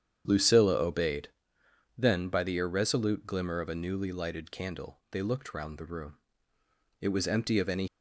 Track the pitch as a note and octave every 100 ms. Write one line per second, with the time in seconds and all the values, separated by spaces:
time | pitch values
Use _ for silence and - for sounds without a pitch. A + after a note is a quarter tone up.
0 | _ _ - G2 - A#2 G2+ D#2+ E2+ E2
1 | E2 D2 - _ _ _ _ _ _ -
2 | A#2+ F2+ F2+ F#2 F2+ F2 F2+ F#2 G#2+ B2+
3 | G#2+ G#2 - F#2+ F2+ E2+ E2 E2 F2 F#2+
4 | G2 F2+ E2+ E2 D#2+ - F#2 D#2+ - -
5 | _ F#2+ G2+ C3 - D#2 D2+ D2+ D#2+ E2+
6 | D2 - _ _ _ _ _ _ _ _
7 | G2+ F#2+ E2+ G#2+ A2 G#2+ F#2 F#2 F#2+ _